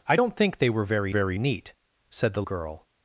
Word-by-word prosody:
"I - - +5
don't 240 -4 +3
think 205 -4 +3
they 130 - +4
were 110 -2 0
very 100 -2 -1
very 95 -2 0
neat," 130 +3 -2 0.4
said 110 -4 +1
the 105 - -1
girl. 85 -6 -7
105 Hz, 215 wpm, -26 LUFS, 95-130 Hz, 0.4 s, I